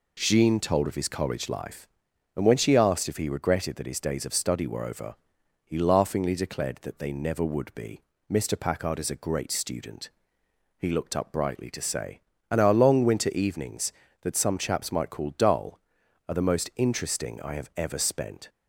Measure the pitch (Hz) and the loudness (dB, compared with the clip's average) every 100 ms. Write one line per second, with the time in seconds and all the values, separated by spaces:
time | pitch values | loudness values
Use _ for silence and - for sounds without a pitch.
0 | _ - - 110 113 110 - 76 76 73 | _ -6 4 6 6 4 2 0 0 -4
1 | - - 69 60 - 53 - - - _ | -6 -4 -4 -4 -6 -8 -8 -16 -20 _
2 | _ _ _ - 104 123 - 131 107 90 | _ _ _ 2 4 6 6 6 6 2
3 | - - 76 71 - 90 - - 64 65 | -4 -4 -4 -2 2 2 0 -8 -8 -6
4 | - 69 67 - - 87 71 57 58 57 | -4 -4 -4 -2 0 -2 -2 -4 -8 -8
5 | 53 - _ _ _ _ _ 80 85 92 | -12 -14 _ _ _ _ _ 0 6 6
6 | 98 101 90 90 92 - 67 62 - - | 4 0 -2 -2 -4 -4 -6 -6 -12 -8
7 | 71 71 78 80 82 76 65 - 55 53 | -6 -4 -4 -2 -2 -2 -6 -10 -12 -14
8 | _ _ _ 104 - - - 82 82 80 | _ _ _ 0 0 -2 -2 -2 -4 -4
9 | 78 71 82 80 - - - 60 55 52 | -6 -6 -4 -4 -2 -6 -6 -8 -10 -16
10 | - _ _ _ _ _ _ _ 92 82 | -18 _ _ _ _ _ _ _ -2 -2
11 | - 69 - 78 71 62 60 - - 65 | -2 -6 -4 -2 -2 -4 -12 -8 -6 -4
12 | 50 - _ _ _ 113 104 107 131 135 | -8 -12 _ _ _ 4 6 8 6 6
13 | 117 110 - 82 98 82 65 53 - _ | 4 2 0 0 -2 -2 -10 -6 -8 _
14 | _ _ 90 - 107 95 - 95 - 85 | _ _ -4 0 0 0 -2 -2 -2 -4
15 | 73 - 76 - 110 67 50 - _ _ | -4 -4 -6 2 4 4 -2 -16 _ _
16 | _ _ - 87 92 87 - - 123 117 | _ _ -4 0 2 2 -2 0 0 0
17 | - - 58 57 73 73 - - 80 - | -4 -4 -6 -8 -8 -8 -8 -6 -6 -2
18 | - - 57 50 - _ | -4 -4 -8 -10 -20 _